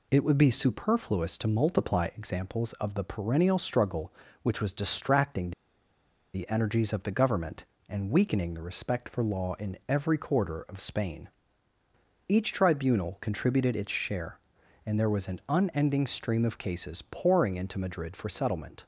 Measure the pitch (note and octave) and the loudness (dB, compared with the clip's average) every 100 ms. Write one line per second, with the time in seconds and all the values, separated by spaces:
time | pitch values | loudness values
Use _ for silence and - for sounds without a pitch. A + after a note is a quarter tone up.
0 | _ C#3 C#3+ C#3+ D3 - C3 - - A3+ | _ 2 4 6 6 6 0 0 0 0
1 | - G2 E2+ - A2 G#2+ D#3 - - F#2 | 0 0 0 -2 0 2 2 2 2 0
2 | E2+ - G2+ F#2 F#2+ A#2 A#2 - G#2 G#2 | 0 -6 -6 -6 -4 -4 -4 -4 -4 -4
3 | F#2 - G2+ C#3 F3+ F#3 - B2+ G2+ E2+ | -6 -6 0 2 2 2 2 2 2 0
4 | D2+ - - _ B2+ - G#2 - G2 - | -6 -14 -20 _ -2 0 -4 -2 -2 -2
5 | - C3+ C#3+ - F2+ F2 _ _ _ _ | 2 2 2 -4 -6 -8 _ _ _ _
6 | _ _ _ F#2+ - A2 A2 A2+ A2 G2+ | _ _ _ -8 -2 0 2 2 2 0
7 | G2+ G2 B2+ G2+ D#2+ - - _ _ G2+ | -2 2 2 2 -2 -8 -18 _ _ -4
8 | G2 D3 G#3 G#2 E2+ E2 E2 - - B2 | 0 2 2 0 0 -4 -8 -8 -4 -4
9 | - - A2+ F#2+ F#2 - G2+ F#2 - C#3+ | -4 -2 -2 0 -2 -4 -6 -8 -2 -2
10 | D3+ D#3 - C3+ F2+ D#2+ - G2 - - | 0 -2 2 0 0 -6 -10 -6 -4 -2
11 | G2 - - _ _ _ _ _ _ _ | -4 -6 -14 _ _ _ _ _ _ _
12 | _ _ - G#3+ G#3+ - F#3 C#3+ C3+ A2+ | _ _ 0 0 2 2 4 4 2 2
13 | F2 - - F#2 B2+ C3+ B2+ G#2 G2 - | 0 -6 -6 0 0 2 0 -2 -4 -6
14 | - F#2+ E2+ - _ _ _ _ - G#2+ | -4 -4 -6 -12 _ _ _ _ -2 0
15 | A2 G#2 F#2+ F#2 - D#3+ G3 D3 D3 C#3 | 2 0 -2 -8 -2 0 2 2 2 2
16 | C3+ - - A2+ A#2 - - F2 - D#2+ | 0 -2 0 2 0 -2 -6 -4 -6 -8
17 | - - F3 F#3 A2 F2+ F#2 G2 F#2 F2+ | -10 0 2 4 2 -2 -4 -4 -4 -6
18 | E2 - G#2 - C3 E2+ D2 - | -8 -8 -6 -2 -2 -2 -6 -14